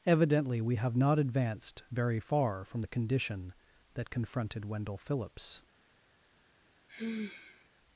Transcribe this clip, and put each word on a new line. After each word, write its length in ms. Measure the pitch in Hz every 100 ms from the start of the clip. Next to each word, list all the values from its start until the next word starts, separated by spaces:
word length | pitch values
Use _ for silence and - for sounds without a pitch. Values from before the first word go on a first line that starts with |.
Evidently 560 | - 165 160 147 135 117
we 180 | 113 117
have 180 | 123
not 240 | 120 139 151
advanced 640 | 139 131 120 107 - - -
very 300 | 123 120 113
far 440 | - 147 123 95
from 200 | 92 120
the 60 | 107
condition 680 | 123 110 131 - 101 90 - _ _ _
that 160 | - 117
confronted 560 | 127 113 127 110 113
Wendell 320 | 104 107 104 98
Phillips. 640 | - 143 101 - - - _ _ _ _ _ _ _ _ _ _ _ _ _ - 226 220 208 - - - _ _ _